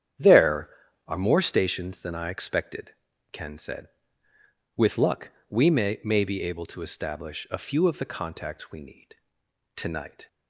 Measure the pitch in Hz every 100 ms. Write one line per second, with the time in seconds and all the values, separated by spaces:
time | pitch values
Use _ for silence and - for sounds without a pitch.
0 | _ _ 165 139 80 76 78 - _ _
1 | - 85 98 165 - 110 95 - 90 92
2 | 87 85 85 92 - 90 - - - _
3 | _ _ _ - 76 76 - - - _
4 | _ _ _ _ _ _ _ - 110 -
5 | - - - _ _ 104 156 147 101 110
6 | 107 107 101 98 87 85 85 92 82 -
7 | 80 76 78 78 - 92 - 143 180 147
8 | - - 82 80 78 76 - 80 69 -
9 | _ - _ _ _ _ _ - 95 80
10 | 73 - - _